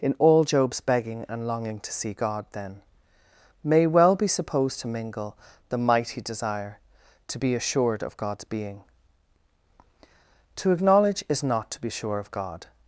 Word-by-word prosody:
In 135 - 0
all 160 +1 +7
Job's 140 -4 +1
begging 115 -3 -1
and 115 +1 -7
longing 115 -2 -5
to - - -9
see 110 -2 -4
God, 105 -1 -4
then, 100 -1 -11 0.8
may 155 +2 +5
well 170 +3 +7
be 205 +2 0
supposed 145 -8 -1
to - - -7
mingle 110 -2 -7 0.3
the 125 - -2
mighty 120 -1 +1
desire 105 -2 -6 0.5
to - - -6
be 130 -2 -1
assured 120 -2 0
of - - -7
God's 105 -2 -7
being. 100 -3 -8 1.7
To 190 - +1
acknowledge 195 +2 +4
is 145 -1 -1
not 115 -5 -1
to - - -8
be 115 - -5
sure 105 -1 -4
of 100 0 -9
God. 95 -5 -8
115 Hz, 160 wpm, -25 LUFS, 105-145 Hz, 1.7 s, all